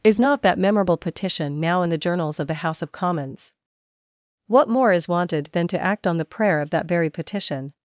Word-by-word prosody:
Is 220 +1 +5
not 280 +3 +4
that 185 -3 +4
memorable 195 -3 +3
petition 165 -4 -3
now 175 +3 +1
in 175 - 0
the 165 - 0
Journals 160 -2 -2
of 150 - -3
the 160 - -2
House 160 +1 -3
of 170 - -8
Commons? 165 -7 -5 1.0
What 260 +4 +5
more 240 -5 +4
is 175 0 0
wanted 175 -4 -1
than 175 -1 0
to 180 - -2
act 200 +3 -1
on 175 -2 +1
the 160 - -2
prayer 195 -2 +1
of 145 - -5
that 165 0 -1
very 170 -2 +1
petition? 150 -5 -5
175 Hz, 210 wpm, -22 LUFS, 160-195 Hz, 1.0 s, Is